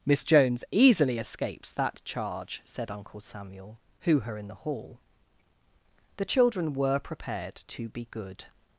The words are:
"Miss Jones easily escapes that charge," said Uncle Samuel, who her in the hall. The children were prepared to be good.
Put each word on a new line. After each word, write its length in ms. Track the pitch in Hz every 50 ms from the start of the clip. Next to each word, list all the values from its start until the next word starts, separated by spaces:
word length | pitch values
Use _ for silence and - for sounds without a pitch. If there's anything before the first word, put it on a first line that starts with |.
| _
"Miss 200 | 139 143 - -
Jones 400 | - 160 147 135 127 123 117 - _
easily 480 | - 202 262 269 220 - 151 131 123
escapes 560 | 117 - - - - 135 107 - - - - -
that 280 | - 135 120 - - _
charge," 560 | - - 123 110 101 90 92 92 - - - _
said 260 | - - - 117 107
Uncle 300 | 101 104 98 - - 107
Samuel, 580 | - - - 104 101 95 95 95 95 104 117 - _ _ _ _
who 180 | - 175 160 139
her 180 | 104 117 107
in 100 | 107 104
the 160 | 101 - - -
hall. 340 | 156 143 113 - - - - _ _ _ _ _ _ _ _ _ _ _ _ _ _ _ _ _ _ _ _ _ _ _
The 100 | - 196
children 480 | - - 269 247 247 - 190 170 156 139
were 260 | 135 135 135 135 139
prepared 640 | - - 165 _ - - 113 95 87 92 - - -
to 220 | - - - 117 110
be 160 | _ 120 120
good. 400 | _ - 113 98 95 95 - - - _ _ _ _ _